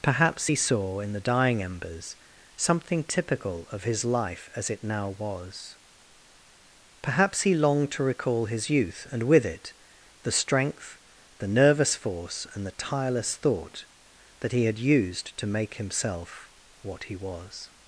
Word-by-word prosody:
Perhaps 150 +4 +3
he 155 - +3
saw 100 -8 +1
in 105 0 -6
the 100 -1 -5
dying 125 0 +3
embers 90 -3 -9 0.4
something 170 -1 +1
typical 100 - -3
of 105 - -8
his 115 0 -1
life 120 -7 -2
as - - -3
it - - -6
now 105 -3 -4
was. 95 -3 -9 1.2
Perhaps 195 +1 +3
he 195 - +5
longed 145 -3 +3
to 140 - -2
recall 125 -3 0
his 110 0 -3
youth 130 - 0
and 115 -3 -3
with 155 +3 +7
it - - -7 0.5
the - - -3
strength, 140 +1 +1 0.4
the 100 - -5
nervous 140 +6 +6
force 85 -1 -6
and 100 -1 -8
the 95 - -8
tireless 130 -4 -2
thought - - -2 0.5
that - - -4
he 120 -1 +3
had 110 0 0
used 125 -9 +2
to - - -4
make 105 +1 -3
himself 90 -5 -5 0.3
what - - -10
he 100 - -9
was. 90 -1 -11
115 Hz, 150 wpm, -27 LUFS, 100-140 Hz, 1.2 s, with